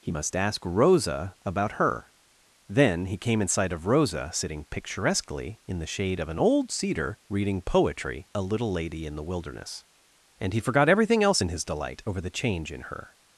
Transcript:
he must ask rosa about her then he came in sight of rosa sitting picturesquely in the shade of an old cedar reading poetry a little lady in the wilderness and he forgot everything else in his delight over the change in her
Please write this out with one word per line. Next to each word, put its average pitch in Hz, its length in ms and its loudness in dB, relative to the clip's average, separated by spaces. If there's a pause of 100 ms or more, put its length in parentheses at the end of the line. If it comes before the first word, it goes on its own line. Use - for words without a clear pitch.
he - 100 -4
must 80 280 -2
ask 101 280 0
rosa 92 680 4 (100)
about 101 280 -2
her - 400 -2 (560)
then 98 380 4
he 95 100 -4
came 113 240 2
in 98 100 2
sight 92 240 0
of 82 140 -6
rosa 98 460 2
sitting 76 380 -6
picturesquely 98 960 -4
in 92 120 -4
the 80 80 -4
shade 95 340 -2
of 78 80 -4
an 80 100 -6
old 262 320 2
cedar - 480 -2 (100)
reading 98 340 0
poetry 78 720 0
a 101 80 -2
little 107 280 -2
lady 82 360 -4
in 76 80 -8
the 76 80 -8
wilderness 76 640 -8 (540)
and 92 140 -2
he 113 80 0
forgot 143 280 4
everything 214 340 6
else 202 200 4
in 95 80 2
his 85 160 -4
delight 73 420 -6
over 95 140 -4
the 90 100 -6
change 82 420 -2
in 64 100 -10
her - 340 -14 (220)